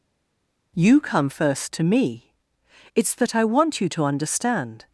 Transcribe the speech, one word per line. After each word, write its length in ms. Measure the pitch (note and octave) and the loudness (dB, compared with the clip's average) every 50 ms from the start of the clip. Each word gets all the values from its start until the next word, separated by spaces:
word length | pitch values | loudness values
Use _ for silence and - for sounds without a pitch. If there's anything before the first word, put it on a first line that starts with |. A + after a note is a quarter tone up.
| _ _ _ _ _ _ _ _ _ _ _ _ _ _ _ | _ _ _ _ _ _ _ _ _ _ _ _ _ _ _
"You 240 | F3 E3 G#3+ C4 D4 | 2 4 6 6 4
come 300 | - - - E3+ C#3+ C#3 | 4 2 0 0 0 0
first 420 | - - D#3+ D3 C3 - - - | -2 0 0 0 0 -2 -6 -10
to 120 | - - E3 | -4 -2 0
me. 480 | E3+ G#3 C4 A#3+ C3+ A#2 A#2+ _ _ _ _ _ _ _ _ _ _ _ - - - _ | 2 2 2 0 -2 -4 -10 _ _ _ _ _ _ _ _ _ _ _ -20 -20 -2 _
It's 220 | - G3+ - - | 0 0 0 -2
that 180 | - B3 - - | -2 -4 -2 0
I 100 | A3+ A3+ | -2 0
want 360 | G#3+ A3+ C#4 D#4+ D#4+ - - | 2 2 2 0 0 0 -2
you 80 | G3+ D#3+ | -4 -4
to 140 | - E3 D3+ | -2 -2 -2
understand." 840 | C#3+ C#3+ C#3 D#3 - - - - A#3+ A#3+ F#3 B2+ A#2 A2 A2+ - _ | -2 0 -2 -4 -4 -4 -4 -2 -2 -2 -2 -4 -8 -12 -18 -20 _